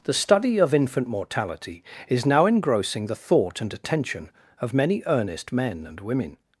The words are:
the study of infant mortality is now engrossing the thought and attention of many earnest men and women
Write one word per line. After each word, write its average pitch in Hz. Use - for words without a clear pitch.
the 143
study 220
of 160
infant 135
mortality 95
is 123
now 147
engrossing 120
the 107
thought 107
and 107
attention -
of 123
many 156
earnest 107
men 117
and 80
women 101